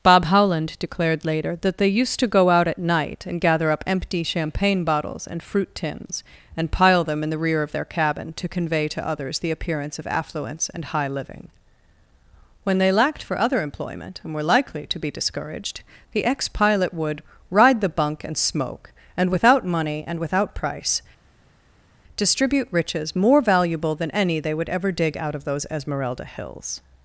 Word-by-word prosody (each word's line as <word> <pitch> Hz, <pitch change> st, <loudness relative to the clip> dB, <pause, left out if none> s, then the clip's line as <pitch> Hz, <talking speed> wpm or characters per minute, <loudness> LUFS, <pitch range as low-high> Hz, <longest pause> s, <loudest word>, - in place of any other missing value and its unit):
Bob 180 Hz, -1 st, +9 dB
Howland 175 Hz, -3 st, +3 dB
declared 165 Hz, -2 st, -1 dB
later 155 Hz, +2 st, -2 dB
that 190 Hz, -2 st, 0 dB
they 200 Hz, -, +4 dB
used 240 Hz, +6 st, +1 dB
to 255 Hz, -, +3 dB
go 195 Hz, -3 st, +5 dB
out 175 Hz, -1 st, +6 dB
at 165 Hz, -, -2 dB
night 170 Hz, -3 st, -1 dB
and 175 Hz, -, -4 dB
gather 160 Hz, -2 st, +3 dB
up 155 Hz, -, 0 dB
empty 185 Hz, -2 st, -2 dB
champagne 175 Hz, +4 st, 0 dB
bottles 155 Hz, -2 st, -2 dB
and 170 Hz, -1 st, -8 dB
fruit 200 Hz, -2 st, -3 dB
tins -, -, -6 dB, 0.3 s
and 165 Hz, -1 st, -2 dB
pile 185 Hz, -2 st, +6 dB
them 155 Hz, -1 st, -3 dB
in 155 Hz, -, -2 dB
the 155 Hz, -, -2 dB
rear 160 Hz, -1 st, +1 dB
of 150 Hz, 0 st, -4 dB
their -, -, -4 dB
cabin 155 Hz, -1 st, -2 dB
to 175 Hz, +2 st, -6 dB
convey 165 Hz, -4 st, -1 dB
to 155 Hz, -, -5 dB
others 145 Hz, -4 st, -3 dB
the 170 Hz, -, -2 dB
appearance 155 Hz, -2 st, -5 dB
of 155 Hz, -, -9 dB
affluence 155 Hz, -1 st, -3 dB
and 165 Hz, -3 st, -8 dB
high 145 Hz, -1 st, -2 dB
living. 135 Hz, -1 st, -9 dB, 1.1 s
When 190 Hz, -1 st, +1 dB
they 190 Hz, 0 st, +5 dB
lacked 240 Hz, +10 st, +3 dB
for -, -, -5 dB
other 245 Hz, +5 st, +2 dB
employment 95 Hz, -, -9 dB
and 155 Hz, -, -9 dB
were 150 Hz, 0 st, -4 dB
likely 245 Hz, -, +2 dB
to -, -, -2 dB
be -, -, -4 dB
discouraged, -, -, -5 dB, 0.3 s
the 210 Hz, -, 0 dB
ex 255 Hz, +3 st, 0 dB
pilot 210 Hz, -4 st, +2 dB
would 155 Hz, -2 st, -4 dB, 0.3 s
"ride 230 Hz, +4 st, +7 dB
the 195 Hz, -, +2 dB
bunk" 155 Hz, -2 st, -2 dB
and 155 Hz, -, -7 dB
smoke -, -, -1 dB, 0.2 s
and, 180 Hz, +1 st, +2 dB
without 230 Hz, +6 st, +5 dB
money 155 Hz, -3 st, -2 dB
and 170 Hz, -1 st, -5 dB
without 185 Hz, +5 st, -1 dB
price, -, -, -1 dB, 1.1 s
distribute 265 Hz, +6 st, +3 dB
riches 165 Hz, -3 st, -2 dB
more 240 Hz, +11 st, +6 dB
valuable 170 Hz, -, +2 dB
than 165 Hz, 0 st, -4 dB
any 180 Hz, -6 st, +1 dB
they 155 Hz, 0 st, -3 dB
would 165 Hz, +1 st, -3 dB
ever 185 Hz, +2 st, -1 dB
dig 165 Hz, -4 st, -1 dB
out 150 Hz, -2 st, -4 dB
of 140 Hz, -, -13 dB
those 145 Hz, 0 st, -3 dB
Esmeralda 140 Hz, -4 st, -5 dB
Hills. -, -, -9 dB
165 Hz, 185 wpm, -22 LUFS, 155-190 Hz, 1.1 s, Bob